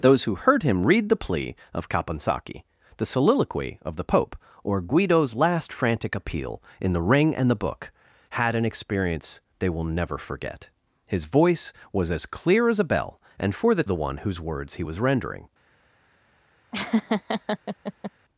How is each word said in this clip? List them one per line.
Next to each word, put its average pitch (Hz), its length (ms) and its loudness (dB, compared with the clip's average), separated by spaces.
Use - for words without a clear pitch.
Those 131 220 8
who 110 100 -2
heard 254 300 2
him 95 240 2
read 208 220 4
the 151 60 4
plea 69 400 -4
of 85 120 -6
Caponsacchi, - 760 -4
the 113 80 -2
soliloquy 143 800 0
of 80 120 -6
the - 60 -6
Pope, - 320 0
or 98 180 -2
Guido's 151 540 2
last 160 360 0
frantic 117 440 -2
appeal 65 440 -6
in 95 140 2
The 85 100 2
Ring 143 320 4
and 127 160 2
the 117 40 4
Book, - 360 -6
had 117 240 0
an 113 100 2
experience 95 760 -2
they 95 100 0
will 82 140 -2
never 80 340 -2
forget. - 520 -10
His 85 200 -4
voice 160 460 2
was 90 160 0
as 82 160 -2
clear 220 420 2
as 220 120 2
a 208 40 2
bell 78 380 -2
and 98 160 0
for 226 220 2
the 170 120 0
the 95 80 0
one 71 240 -2
whose 90 220 -4
words 76 340 -6
he 90 80 -6
was 80 180 -4
rendering. 107 500 -2